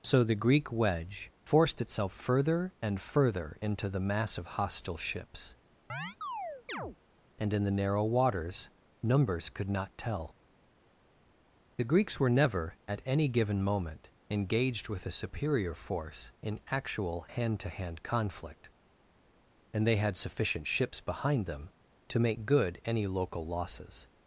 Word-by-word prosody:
So 130 -3 +8
the 115 -1 +2
Greek 125 +7 +4
wedge 100 -3 -1
forced 155 +1 +6
itself 110 -5 +1
further 160 - +1
and 105 -4 -1
further 100 - +1
into 105 -1 -2
the 100 0 -3
mass 100 +2 +2
of 85 0 -9
hostile - - 0
ships, - - -5 1.8
and 105 -1 -1
in 105 -1 +2
the 100 - +1
narrow 100 +1 +2
waters 110 -7 +1 0.3
numbers 115 - +3
could 100 +6 -5
not 100 -1 -3
tell. 95 -10 -5 1.4
The 120 - +1
Greeks 180 - +4
were 130 -3 +4
never 115 - +3
at 100 0 -4
any 140 +3 +3
given 105 -5 +2
moment 95 -6 -2 0.2
engaged 110 +4 +1
with 100 -4 -6
a - - -3
superior 125 - 0
force - - -7
in 105 0 -4
actual 100 -10 -2
hand 115 -4 -2
to - - -3
hand 85 -1 -8
conflict, 110 -7 -4 1.0
and 110 +1 +1
they 115 -1 +6
had 105 -2 +1
sufficient - - +1
ships - - +1
behind 135 -8 0
them 80 +2 -8 0.4
to - - +1
make 115 -2 +1
good 115 -12 +3
any 115 -3 0
local 90 -3 -3
losses. 85 0 -5
105 Hz, 140 wpm, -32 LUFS, 95-120 Hz, 1.8 s, So